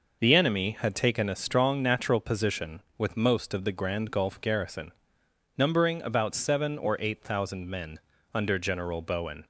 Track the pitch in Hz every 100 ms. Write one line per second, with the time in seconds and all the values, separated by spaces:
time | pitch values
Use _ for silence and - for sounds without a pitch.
0 | _ _ 117 160 160 98 95 110 110 95
1 | 123 117 101 92 - 127 135 139 131 123
2 | - 117 - 107 104 - 80 80 _ -
3 | 107 - 120 117 - 98 98 92 95 101
4 | 110 104 95 - 113 107 95 - 78 _
5 | _ _ _ _ _ - 143 165 165 165
6 | - 117 110 - - 143 147 147 107 107
7 | 107 110 - 101 98 95 90 95 80 80
8 | _ _ _ 113 104 95 92 90 87 85
9 | 82 87 85 73